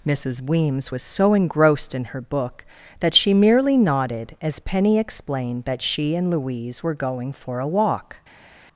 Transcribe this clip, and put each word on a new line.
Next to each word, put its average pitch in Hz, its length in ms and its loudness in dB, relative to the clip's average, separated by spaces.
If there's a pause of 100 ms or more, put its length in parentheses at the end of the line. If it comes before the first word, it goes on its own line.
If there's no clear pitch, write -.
Missus 135 380 -4
Weems 139 500 0
was 127 140 -6
so 196 300 2
engrossed 156 600 4
in 127 120 -4
her 131 160 -10
book 127 440 -6 (360)
that 165 140 0
she - 180 4
merely 240 440 6
nodded 131 640 0
as 156 180 -4
Penny 208 400 2
explained 127 680 -4
that 131 160 -4
she 151 340 -2
and 180 160 0
Louise 127 520 -4
were 165 120 -2
going 131 380 -6
for 123 260 -8
a 135 80 -4
walk. 175 520 -2 (560)